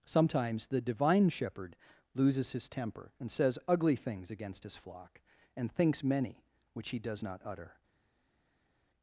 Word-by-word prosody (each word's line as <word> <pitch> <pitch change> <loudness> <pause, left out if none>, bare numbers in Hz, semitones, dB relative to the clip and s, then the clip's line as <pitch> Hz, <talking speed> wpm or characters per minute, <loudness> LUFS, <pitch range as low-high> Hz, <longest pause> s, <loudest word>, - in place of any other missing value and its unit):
Sometimes 120 -9 +2
the 130 -2 0
divine 150 - +5
shepherd 95 - -6 0.4
loses 135 -1 +3
his 125 -3 -5
temper 115 -6 -8
and 120 -5 -7
says 130 -2 +2
ugly 165 -4 +5
things 105 -7 -8
against 105 -2 -9
his 105 -2 -9
flock, 90 -1 -17 0.3
and 120 -3 -4
thinks 160 -2 +2
many 135 -1 0 0.3
which 115 - -8
he 125 - -4
does 110 -2 -5
not 95 0 -7
utter. - - -11
125 Hz, 145 wpm, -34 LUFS, 105-140 Hz, 0.4 s, divine